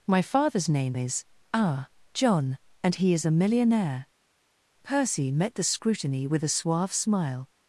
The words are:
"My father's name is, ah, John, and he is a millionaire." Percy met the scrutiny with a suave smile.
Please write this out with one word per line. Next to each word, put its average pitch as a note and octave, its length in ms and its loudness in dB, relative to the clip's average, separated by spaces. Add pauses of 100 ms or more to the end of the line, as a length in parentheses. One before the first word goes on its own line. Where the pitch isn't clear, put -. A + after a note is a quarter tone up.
"My F#3 140 4
father's C4+ 480 0
name C3 260 0
is, B2 300 -6 (280)
ah, E3 360 -2 (240)
John, D3+ 440 2 (260)
and F3+ 120 2
he F3+ 180 2
is E3 120 0
a D#3+ 60 4
millionaire." G3+ 760 2 (760)
Percy B3 480 -2
met D#3+ 260 -2
the F#3 80 -4
scrutiny C#3 640 -2
with D3+ 180 0
a D3+ 40 -2
suave E3+ 460 -2
smile. D3 560 -2 (200)